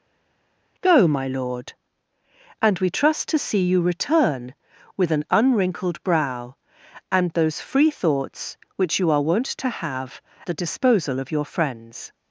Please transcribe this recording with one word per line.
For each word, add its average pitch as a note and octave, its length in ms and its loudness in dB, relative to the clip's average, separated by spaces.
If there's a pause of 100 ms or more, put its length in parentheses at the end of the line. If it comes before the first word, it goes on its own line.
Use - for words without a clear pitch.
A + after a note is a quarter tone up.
(800)
Go, D4+ 260 6
my C3+ 200 0
lord; B2+ 460 -6 (880)
and G#3 180 4
we F#3 100 0
trust - 400 0
to D#4 100 0
see F#3+ 260 0
you F3+ 160 2
return E3+ 760 0 (420)
with E3+ 140 0
an D3+ 200 0
unwrinkled F#3+ 720 0
brow, C3 520 -2 (560)
and F3+ 200 2
those D#3+ 300 0
free D4 300 2
thoughts - 680 -4 (200)
which F#3 220 -2
you E3+ 120 2
are D3 100 2
wont F3 260 0
to - 220 -6
have C3+ 520 -8 (240)
the F3+ 80 -4
disposal E3 680 0
of C3+ 120 -6
your D3 140 -2
friends." A2+ 680 -6 (200)